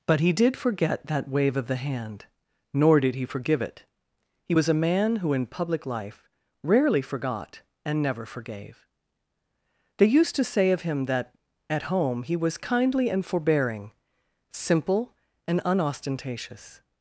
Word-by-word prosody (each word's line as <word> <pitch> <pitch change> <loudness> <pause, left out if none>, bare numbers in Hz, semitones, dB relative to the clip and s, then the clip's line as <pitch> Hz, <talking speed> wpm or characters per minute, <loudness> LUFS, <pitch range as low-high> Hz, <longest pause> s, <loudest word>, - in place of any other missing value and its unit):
But 160 -2 +4
he 175 +3 +4
did 245 +8 +3
forget 175 - -1
that 140 -3 -3
wave 140 0 +1
of 135 -3 -2
the 130 - -1
hand, 125 -6 -6 0.5
nor 150 +2 +7
did 130 -2 0
he 130 -1 -4
forgive 135 +4 -1
it. - - -8 0.6
He 170 - -1
was 160 -1 +3
a - - +6
man 185 +8 +2
who 165 -8 -1
in 130 -3 -1
public 170 +2 -4
life 115 -5 -8 0.3
rarely 230 - +4
forgot, 135 - -6 0.2
and 150 0 -1
never 125 -5 -2
forgave. 110 -3 -13 1.1
They 200 - +8
used 300 +10 +4
to 270 - +2
say 195 -6 +2
of 185 -2 +1
him 150 -6 -2
that 125 -1 -2 0.4
"at 155 0 -1
home" 135 -10 -1
he 170 +5 -2
was 165 -1 -1
kindly 255 0 +1
and 190 -2 -1
forbearing, 140 - 0 0.6
simple 190 +8 0 0.3
and 175 +1 +1
unostentatious. 140 - -4
155 Hz, 155 wpm, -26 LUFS, 130-180 Hz, 1.1 s, They